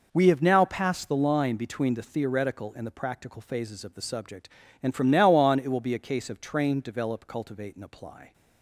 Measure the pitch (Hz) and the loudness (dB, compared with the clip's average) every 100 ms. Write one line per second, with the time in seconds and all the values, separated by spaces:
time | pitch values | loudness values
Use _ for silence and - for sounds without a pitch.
0 | _ 165 185 151 170 190 185 - 190 175 | _ 4 6 6 6 6 4 0 -2 -4
1 | - 139 143 151 135 113 117 - 135 117 | -2 0 2 2 0 -2 -6 -2 -2 -2
2 | - 156 139 131 135 - 107 120 113 - | -4 -4 -2 0 -2 -4 -12 -10 -12 -8
3 | 131 123 123 - - 123 113 101 101 98 | -8 -8 -14 -16 -8 -8 -6 -12 -16 -14
4 | - 117 101 95 - - - _ 131 - | -10 -10 -10 -18 -20 -20 -20 _ -6 0
5 | 131 156 202 160 139 135 131 127 123 117 | 2 6 6 6 4 2 -2 -4 -4 -6
6 | - 131 - 107 - 156 143 139 127 110 | -6 -8 -8 -14 -6 -2 -2 -2 -4 -6
7 | 113 110 - 120 107 104 104 92 95 - | -6 -8 -10 -12 -10 -14 -14 -14 -20 -18
8 | 87 - - _ _ _ | -20 -20 -20 _ _ _